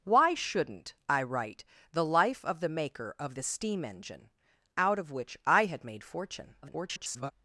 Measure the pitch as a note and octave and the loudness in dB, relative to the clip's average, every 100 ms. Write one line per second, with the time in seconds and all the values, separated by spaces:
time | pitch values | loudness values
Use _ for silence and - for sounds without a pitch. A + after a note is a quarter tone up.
0 | - A#3 E4 E4+ - G3 D3 F#2+ - - | 6 6 6 2 -2 0 -2 -6 -16 -10
1 | - C#3+ B2+ B2+ A2 G2 - - _ D#3+ | 0 0 0 -4 -4 -12 -20 -20 _ -2
2 | D#3+ E3 G#3 C4+ - E3 E3+ D#3+ D3 - | 4 6 4 2 -6 -2 -2 -2 -4 -6
3 | A2 - C#3+ C3 - - A3 G3+ B2+ F#2 | -10 -8 -8 -6 -8 -4 -4 -2 -4 -10
4 | - - - _ _ _ _ - F#3 G#3 | -14 -16 -18 _ _ _ _ 0 2 2
5 | D#3 C3+ A#2+ - - F#3 G#3+ C#3+ A#2 G#2+ | -2 -8 -8 -4 6 6 6 -4 -10 -12
6 | - E3 G3 - - - C3+ D#3 F#3 - | -8 -8 -8 -10 -16 -20 -10 -8 -8 -8
7 | - C3 C3+ _ | -8 -8 -8 _